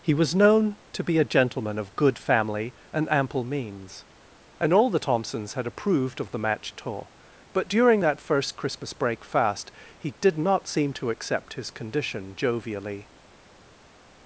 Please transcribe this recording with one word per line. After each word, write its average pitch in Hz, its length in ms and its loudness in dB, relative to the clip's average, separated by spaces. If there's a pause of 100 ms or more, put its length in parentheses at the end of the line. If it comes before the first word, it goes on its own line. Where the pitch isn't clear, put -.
He 151 140 2
was 156 180 2
known 208 440 6 (160)
to - 100 -6
be 160 160 2
a 156 40 4
gentleman 120 540 2
of 104 180 -8
good 135 220 4
family 110 560 0 (180)
and 151 200 -2
ample 135 320 0
means, 110 600 -8 (560)
and 165 140 2
all 226 160 6
the 185 80 0
Thompsons 113 560 -2
had 123 140 -4
approved 131 520 -2
of 113 120 -6
the 120 80 -6
match; 107 360 -2
tour - 340 -10 (440)
but 185 140 0
during 220 340 4
that 151 200 0
first - 360 -2
Christmas - 380 -8
break 117 300 -2
fast 113 460 0 (280)
he 127 240 -8
did 175 160 2
not 185 280 0
seem 143 280 -2
to 123 160 -4
accept - 440 -4
his - 160 -10
condition 110 640 -6
jovially. 104 760 -4 (1160)